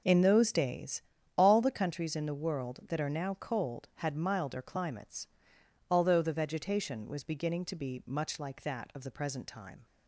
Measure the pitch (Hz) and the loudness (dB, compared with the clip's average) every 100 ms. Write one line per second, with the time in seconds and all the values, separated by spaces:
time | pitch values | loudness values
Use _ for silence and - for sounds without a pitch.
0 | 185 180 185 214 226 - 131 - 135 - | 6 6 8 6 6 2 0 -4 -10 -12
1 | _ _ _ - 190 214 247 - 180 160 | _ _ _ 4 6 6 4 0 -4 -2
2 | 160 156 151 143 160 143 123 127 - 160 | -4 -2 -4 -2 -2 -2 -4 -10 -6 -2
3 | 143 151 190 190 - 226 139 120 - - | -2 -2 -4 -6 -2 -2 -2 -4 -14 -6
4 | 165 147 180 196 143 131 - 185 175 113 | -4 -2 -2 0 -2 -6 -8 -6 -6 -8
5 | - - - _ _ _ _ _ _ 175 | -12 -14 -14 _ _ _ _ _ _ 2
6 | 175 170 160 151 151 156 - 208 - 113 | 6 4 4 -2 -2 -4 -2 -2 -2 -8
7 | 107 143 - 156 165 170 180 165 135 127 | -6 -8 -6 -4 -2 -2 -6 -6 -6 -8
8 | - 143 156 - 143 131 151 123 - 139 | -6 -4 -4 -6 -10 -8 -8 -8 -10 -10
9 | 131 - 143 131 - - 95 101 _ _ | -12 -6 -6 -6 -10 -14 -16 -18 _ _